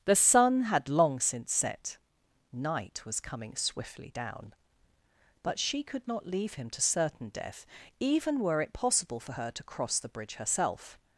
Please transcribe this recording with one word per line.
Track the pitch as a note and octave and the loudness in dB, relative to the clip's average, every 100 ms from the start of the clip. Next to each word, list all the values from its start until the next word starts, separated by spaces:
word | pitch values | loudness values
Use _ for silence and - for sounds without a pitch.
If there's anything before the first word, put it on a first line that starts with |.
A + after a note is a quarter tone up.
The | - | 6
sun | G3 - B3 B3 B3+ | 6 8 8 8 4
had | A#3 E3 C3 | 2 0 2
long | D3 D#3+ C3 | 4 4 4
since | - B2 G#2+ | -2 -2 -2
set; | - A2 - - - _ _ _ _ _ | -2 -2 -4 -12 -14 _ _ _ _ _
night | B2 D3 D#3 F#2 - | -6 -4 -4 -6 -12
was | - A#2 | -8 -8
coming | - B2 A2 | -6 -10 -8
swiftly | - - - - - - | -4 -4 -4 -10 -12 -10
down. | A#2+ A#2 - G#2+ _ _ _ _ _ _ _ _ _ | -8 -8 -10 -16 _ _ _ _ _ _ _ _ _
But | - - | -4 -2
she | - C#4 | -2 -2
could | C#4+ C4+ - | -4 -6 -4
not | A#3 - | -6 -2
leave | F#3 G#3 | -2 -2
him | - A#2 | -6 -10
to | - | 0
certain | - F3+ D#3+ - A2 | 0 2 0 -2 -10
death, | - E2+ - - - - _ | -8 -10 -12 -18 -20 -20 _
even | C4 D#4 D#4 C#4+ | 2 2 2 2
were | F#3+ D#3 | 2 2
it | D#3 | 0
possible | - B3 - - A#2 | 0 2 2 0 -8
for | - | -8
her | B2+ A#2 | -6 -6
to | - | -8
cross | - - B2 - | -12 -6 -2 -2
the | A#2 | -4
bridge | - G#2+ | -10 -10
herself. | - G#2+ - D#3 F2 - - _ | -8 -2 0 0 -2 -12 -20 _